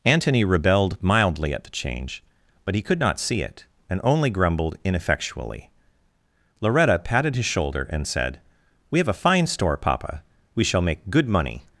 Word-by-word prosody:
Antony 145 Hz, -7 st, +4 dB
rebelled 95 Hz, +1 st, +3 dB
mildly 90 Hz, -7 st, +2 dB
at -, -, -7 dB
the -, -, -19 dB
change, 60 Hz, +1 st, -7 dB, 0.4 s
but 100 Hz, -, -3 dB
he 105 Hz, -, 0 dB
could 185 Hz, -, -1 dB
not 130 Hz, -, +1 dB
see -, -, -1 dB
it -, -, -10 dB, 0.2 s
and 95 Hz, +1 st, -3 dB
only 140 Hz, +2 st, +3 dB
grumbled 85 Hz, -6 st, 0 dB
ineffectually. 90 Hz, -3 st, -3 dB, 0.9 s
Loretta 85 Hz, -, +4 dB
patted 120 Hz, -, 0 dB
his 120 Hz, -2 st, -1 dB
shoulder 70 Hz, -7 st, -2 dB
and 75 Hz, -2 st, -5 dB
said," 65 Hz, +2 st, -3 dB, 0.5 s
We 160 Hz, -, +2 dB
have 180 Hz, -, +1 dB
a -, -, +1 dB
fine 175 Hz, -1 st, +3 dB
store, -, -, 0 dB
papa. -, -, -3 dB, 0.3 s
We -, -, +2 dB
shall 95 Hz, -, +2 dB
make 85 Hz, +3 st, -3 dB
good 155 Hz, -, +3 dB
money." 85 Hz, -, -2 dB
95 Hz, 170 wpm, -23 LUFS, 80-130 Hz, 0.9 s, Antony